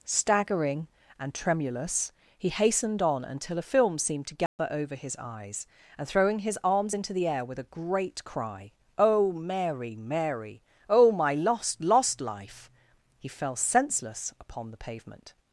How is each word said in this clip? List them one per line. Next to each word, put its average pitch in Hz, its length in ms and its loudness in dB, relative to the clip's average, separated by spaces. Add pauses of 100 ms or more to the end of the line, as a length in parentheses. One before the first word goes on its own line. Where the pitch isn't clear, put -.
Staggering 165 840 0 (320)
and 135 120 -6
tremulous 147 800 -2 (240)
he - 140 -2
hastened 214 540 2
on 143 200 2
until 151 360 -6
a 170 80 -8
film 208 320 4
seemed 143 280 -4
to 156 80 -14
gather 165 360 -2
over 147 240 -4
his - 220 -8
eyes, 110 500 -10 (280)
and 143 120 -8
throwing 196 320 4
his 202 240 -4
arms 202 320 2
into 202 180 -4
the 185 160 0
air 139 160 0
with 127 160 -8
a 127 80 -10
great 180 560 -4
cry, 107 480 -8 (260)
"Oh, 208 360 6
Mary, 160 640 -4
Mary! 113 680 -4 (260)
Oh, 226 220 8
my 156 220 2
lost, 196 480 0
lost 214 400 4
life!" 104 500 -8 (460)
he - 100 -12
fell 131 300 -4
senseless - 840 0
upon 113 320 -12
the 110 60 -16
pavement. - 560 -14 (200)